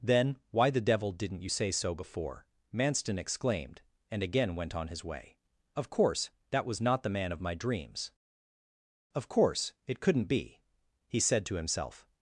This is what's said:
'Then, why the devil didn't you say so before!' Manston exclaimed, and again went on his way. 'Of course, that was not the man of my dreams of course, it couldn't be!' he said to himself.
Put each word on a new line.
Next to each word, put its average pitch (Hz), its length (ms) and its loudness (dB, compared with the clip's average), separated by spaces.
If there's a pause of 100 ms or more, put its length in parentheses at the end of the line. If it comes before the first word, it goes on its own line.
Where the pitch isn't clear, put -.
'Then, 123 360 4 (140)
why 117 180 6
the 131 120 2
devil 107 300 2
didn't 90 300 -4
you 92 80 -6
say 98 240 0
so 90 220 0
before!' 80 520 -6 (280)
Manston 123 460 0
exclaimed, 85 640 -4 (280)
and 104 140 -2
again 92 320 0
went 85 180 -4
on 82 140 -4
his 80 160 -10
way. 78 340 -10 (380)
'Of 147 140 -6
course, - 400 2 (200)
that 135 160 0
was 110 140 -4
not 123 240 2
the 107 60 0
man 95 220 0
of 82 80 -6
my 87 140 -2
dreams 117 580 -4 (1040)
of 143 100 -6
course, - 460 2 (140)
it 127 120 -4
couldn't 135 260 4
be!' - 340 -2 (480)
he 120 100 -2
said 110 260 2
to 95 120 -4
himself. 80 520 -4 (140)